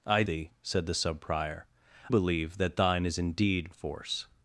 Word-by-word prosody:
"I 105 0 +6
thee," 80 -2 -4
said - - 0
the - - -2
Sub 80 -2 0
Prior, 75 -1 -3 0.4
"believe 85 0 +2
that 90 -2 0
thine 90 -3 +4
is 85 0 -1
indeed 90 0 +1
force. 90 - -5
85 Hz, 160 wpm, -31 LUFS, 80-90 Hz, 0.4 s, I